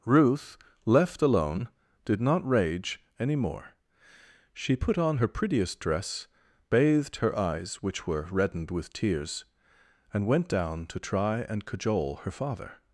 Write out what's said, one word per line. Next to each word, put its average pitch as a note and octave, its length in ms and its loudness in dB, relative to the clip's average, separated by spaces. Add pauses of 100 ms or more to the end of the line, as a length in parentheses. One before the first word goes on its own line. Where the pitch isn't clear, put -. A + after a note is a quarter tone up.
Ruth, C3+ 520 4 (280)
left C#3+ 360 4
alone, G2 480 2 (360)
did G#2 140 0
not C3+ 280 0
rage F#2 560 0 (160)
any C3+ 160 0
more. A2+ 380 -4 (800)
She - 220 0
put G#3 220 0
on D#3 220 2
her A#2 100 4
prettiest D3 520 0
dress, - 480 -4 (420)
bathed D3 480 2
her A2+ 180 0
eyes, F2+ 460 -2
which - 260 -4
were D#2+ 240 -2
reddened F#2 400 0
with F2 220 -6
tears, D#2+ 520 -4 (680)
and G2+ 120 0
went D#3 220 2
down E2 400 -4
to - 120 -10
try G#2+ 420 -2
and G#2+ 240 -6
cajole F#2 580 -2
her F#2 80 -4
father. - 480 -8 (140)